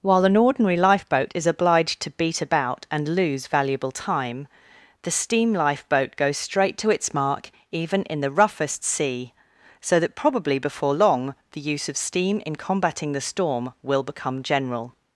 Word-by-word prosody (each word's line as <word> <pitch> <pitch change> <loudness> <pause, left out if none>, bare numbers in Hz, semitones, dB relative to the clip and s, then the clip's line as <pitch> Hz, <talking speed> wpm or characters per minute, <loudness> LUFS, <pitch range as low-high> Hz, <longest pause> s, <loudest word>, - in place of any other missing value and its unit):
While 190 -1 +5
an 190 +1 +5
ordinary 230 -5 +4
lifeboat 190 +2 +3
is 175 -1 -3
obliged 170 -1 +3
to - - -4
beat 165 +2 -2
about 145 -6 -1
and 155 +2 -2
lose 145 -8 0
valuable 135 -2 -1
time, 130 +1 -4 0.6
the 175 - -5
steam 230 +4 +2
lifeboat 145 -5 0
goes 145 0 0
straight 195 -1 0
to 220 - 0
its 215 - +1
mark 140 -1 -2 0.2
even 170 +4 -2
in 155 -4 -6
the 140 -1 -1
roughest 180 -3 +2
sea, 125 -4 -2 0.5
so 175 - +3
that 170 - -2
probably 240 - +1
before 140 0 -2
long 140 -8 +3 0.2
the 150 - -11
use 145 0 -3
of 140 - -5
steam 190 +3 -1
in 155 - -5
combating 175 -3 -2
the 140 -1 -3
storm 130 -7 -2
will 135 0 +1
become 130 -2 -7
general. 125 -3 -2
150 Hz, 165 wpm, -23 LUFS, 140-185 Hz, 0.6 s, While